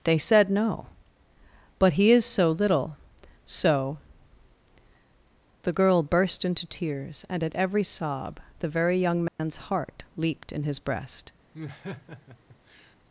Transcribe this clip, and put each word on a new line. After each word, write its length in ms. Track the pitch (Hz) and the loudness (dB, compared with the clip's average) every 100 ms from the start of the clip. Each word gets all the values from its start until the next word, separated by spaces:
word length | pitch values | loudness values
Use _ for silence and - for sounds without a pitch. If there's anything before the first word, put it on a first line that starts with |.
"They 140 | - 160 | 2 2
said 320 | - 214 190 | 4 4 4
no. 380 | 196 226 - - - _ _ _ _ - _ _ _ | 2 0 -4 -10 -20 _ _ _ _ -20 _ _ _
But 140 | 185 | 2
he 180 | 151 208 | 6 6
is 140 | 240 | 6
so 260 | 226 - 165 | 4 2 2
little 460 | 160 202 156 160 147 - - - - | 2 0 0 -2 -12 -20 -20 -20 -20
so" 540 | - - 170 143 135 156 - - _ _ _ _ _ _ _ _ _ _ _ _ _ _ | -2 2 2 2 -2 -8 -16 -20 _ _ _ _ _ _ _ _ _ _ _ _ _ _
The 100 | - | -4
girl 280 | 170 190 180 | 2 4 4
burst 420 | 151 175 185 - | 2 2 2 -2
into 220 | 180 175 | -2 -4
tears, 600 | 170 - 165 139 139 151 - | -6 -6 -6 -6 -8 -12 -8
and 140 | 180 | -4
at 120 | 160 | -4
every 280 | 165 185 208 | -2 -2 0
sob 560 | 196 - 156 135 - - - - | -2 -2 -4 -6 -8 -12 -20 -8
the 80 | 165 | -4
Very 300 | 165 170 185 | 0 0 2
Young 240 | 180 170 | 0 0
Man's 440 | 170 - 156 - - | -4 -4 -8 -8 -4
heart 380 | 190 - - - - | -4 -4 -14 -16 -4
leaped 340 | 165 - - | -4 -4 -10
in 120 | - | -6
his 160 | 143 139 | -6 -6
breast. 540 | - 113 131 - - _ _ 156 151 143 190 139 - 160 _ 117 _ - _ - - _ _ | -6 -6 -8 -12 -14 _ _ -14 -14 -12 -14 -14 -16 -20 _ -20 _ -20 _ -20 -20 _ _